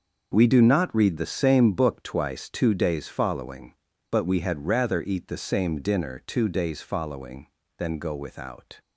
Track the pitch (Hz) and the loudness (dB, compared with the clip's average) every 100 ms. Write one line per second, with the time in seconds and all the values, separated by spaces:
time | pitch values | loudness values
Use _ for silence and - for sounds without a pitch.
0 | _ _ _ 104 120 123 117 147 180 110 | _ _ _ 4 6 8 6 6 2 2
1 | 101 78 78 - 135 131 117 90 127 - | 2 2 -6 0 4 6 4 4 0 0
2 | - 85 71 65 - - 123 98 95 80 | -6 -4 -4 -6 -12 0 0 2 0 0
3 | - - 107 78 64 65 64 _ _ _ | -4 -2 -2 -2 -8 -12 -16 _ _ _
4 | _ 117 87 92 90 78 73 120 120 90 | _ -2 2 0 0 -2 -2 0 0 -2
5 | - 92 - 85 - 110 90 78 71 98 | -2 -6 -4 -10 -4 -2 0 -2 -2 -2
6 | 71 65 - 123 110 92 85 76 - 92 | -2 -10 -6 -2 0 0 -4 -6 -6 -6
7 | 78 69 65 65 - _ _ _ 85 80 | -4 -8 -12 -14 -16 _ _ _ -4 -4
8 | 80 73 69 - 65 62 _ - _ | -6 -6 -8 -12 -14 -14 _ -20 _